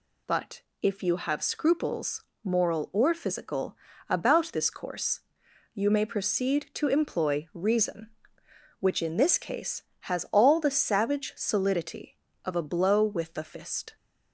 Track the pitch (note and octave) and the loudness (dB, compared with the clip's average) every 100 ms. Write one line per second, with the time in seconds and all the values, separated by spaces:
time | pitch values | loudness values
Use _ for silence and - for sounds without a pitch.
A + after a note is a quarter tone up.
0 | _ _ - E3+ - - _ _ G3 F#3+ | _ _ -4 -4 -4 -20 _ _ -2 0
1 | F3+ F3 - D3+ - - D#4 E4+ D3 - | -2 0 -2 -4 -4 0 0 2 0 -4
2 | - - _ _ F#3+ F3+ F3 E3 C#3+ G3+ | -6 -10 _ _ -2 0 2 0 -2 2
3 | C#4+ E4 F#3+ - - C#3 - _ - - | 2 2 -4 -6 -6 -4 -4 _ -20 -20
4 | - F#3 A3 E4 E4 E3 E3 - - - | -4 0 4 2 2 -4 -4 -6 -12 -6
5 | - - _ _ _ _ _ - G3+ G#3 | -6 -6 _ _ _ _ _ 0 2 2
6 | G#3+ G#3 F3+ - B3+ C#4+ - - D4 D4 | 0 -2 -4 -2 0 0 -4 -4 0 2
7 | D4 - D#3 D3 E3 E3 G3 A#3 - - | 0 0 0 0 -4 -4 0 0 -2 -8
8 | A3 _ _ _ _ - - _ F#3+ - | -18 _ _ _ _ -20 -20 _ -2 0
9 | E3 E3 E4+ - - - F#3+ - _ _ | -2 2 2 2 -4 -8 -6 -10 _ _
10 | - F3+ - G#3 B3+ D#4+ D4+ C4+ - G3+ | -4 -4 2 6 6 6 2 0 0 0
11 | A#3+ C#4+ C#4 - - G#3 G3 F#3 - - | 2 -2 -4 -8 -2 0 2 0 -2 -12
12 | - _ _ _ - F3 D3+ E3+ F#3 G#3 | -14 _ _ _ -4 -4 -2 0 4 4
13 | G#3+ G#3 D#3+ - D#3 D#3+ D#3+ - - _ | 2 0 -4 -8 -10 -14 -10 -10 -10 _
14 | _ _ _ | _ _ _